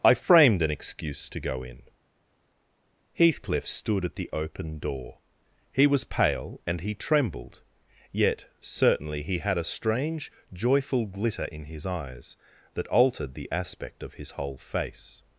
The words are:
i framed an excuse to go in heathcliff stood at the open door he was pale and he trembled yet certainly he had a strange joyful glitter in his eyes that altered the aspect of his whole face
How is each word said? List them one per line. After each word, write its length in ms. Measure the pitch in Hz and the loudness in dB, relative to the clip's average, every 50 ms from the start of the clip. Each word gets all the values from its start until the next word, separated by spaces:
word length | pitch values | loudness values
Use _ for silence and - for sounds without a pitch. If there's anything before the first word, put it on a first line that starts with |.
| - | 6
i 120 | 113 127 | 6 4
framed 480 | - - - 180 165 151 127 107 85 80 | 4 6 6 8 8 10 8 6 4 2
an 80 | 76 | 0
excuse 580 | 76 - - - - - 85 76 67 - - - | 0 -2 -4 -6 -4 -4 -6 -6 -4 -6 -10 -8
to 120 | - 78 | -8 -6
go 220 | 65 73 65 65 | -4 -4 -4 -4
in 200 | 64 62 60 62 - - _ _ _ _ _ _ _ _ _ _ _ _ _ _ _ _ _ _ _ _ _ _ _ _ | -6 -8 -12 -14 -18 -20 _ _ _ _ _ _ _ _ _ _ _ _ _ _ _ _ _ _ _ _ _ _ _ _
heathcliff 560 | _ - 165 170 - - - - 82 71 - - | _ 4 4 4 4 0 -2 -2 -2 -2 0 -2
stood 380 | - - - 113 107 98 87 | -6 -4 0 0 0 0 0
at 100 | 82 _ | -2 _
the 140 | - 90 - | -6 -6 -4
open 460 | - 78 78 78 _ - 85 80 78 73 | -2 -4 -4 -4 _ -6 -6 -6 -6 -4
door 400 | - 76 69 65 62 60 - _ _ _ _ _ _ _ _ _ _ _ | -4 -4 -4 -4 -8 -10 -14 _ _ _ _ _ _ _ _ _ _ _
he 160 | _ - 143 | _ 4 4
was 220 | 139 143 135 - _ | 6 4 2 0 _
pale 540 | - - 101 78 69 64 67 85 120 - _ | 0 2 2 2 2 -2 -6 -8 -12 -8 _
and 140 | 87 87 82 | -4 -4 -2
he 140 | 87 107 107 | -2 -6 -6
trembled 720 | _ - - 156 147 131 98 73 62 60 - - - _ _ _ _ _ _ _ _ _ _ | _ -2 0 2 2 2 0 -4 -6 -10 -12 -16 -20 _ _ _ _ _ _ _ _ _ _
yet 360 | - 104 104 95 71 - - _ _ _ | 0 2 2 2 2 -2 -10 _ _ _
certainly 600 | - - - - 131 123 107 - 73 78 76 76 | -6 -4 0 4 4 4 4 2 -2 -6 -6 -4
he 180 | 73 82 92 80 | -2 -2 -4 -2
had 180 | - 104 92 87 | 0 0 0 0
a 160 | 82 - - | -2 -4 -6
strange 580 | - - 113 110 120 143 160 165 156 - - _ - _ _ - | -4 -2 -2 0 0 -2 -4 -4 -6 -8 -12 _ -20 _ _ -8
joyful 500 | 87 107 120 135 143 135 - 139 123 113 | -2 0 2 2 2 2 0 0 0 0
glitter 400 | 101 92 98 107 117 - - 80 | -2 -4 -2 -2 -2 0 -2 -6
in 200 | - - 76 76 | -6 -6 -10 -10
his 200 | 73 80 76 76 | -8 -8 -6 -4
eyes 540 | 95 90 85 71 65 64 62 - - - _ _ _ _ _ _ _ _ | -4 -4 -4 -4 -6 -10 -12 -12 -14 -16 _ _ _ _ _ _ _ _
that 120 | - 87 - | -6 -4 2
altered 460 | - 110 127 131 - - 76 65 65 | 6 6 6 6 4 -2 -6 -6 -6
the 180 | 76 71 - | -8 -6 -4
aspect 500 | - 87 90 - - _ - 62 _ _ | -4 -4 -2 -4 -6 _ -10 -12 _ _
of 120 | 69 67 - | -12 -12 -10
his 160 | - 76 - - | -10 -12 -10 -8
whole 200 | - 71 69 67 | -6 -6 -6 -8
face 680 | 65 - - - 90 78 60 - - - - - - _ _ _ | -10 -12 -6 -4 -4 -4 -4 -8 -14 -16 -16 -16 -16 _ _ _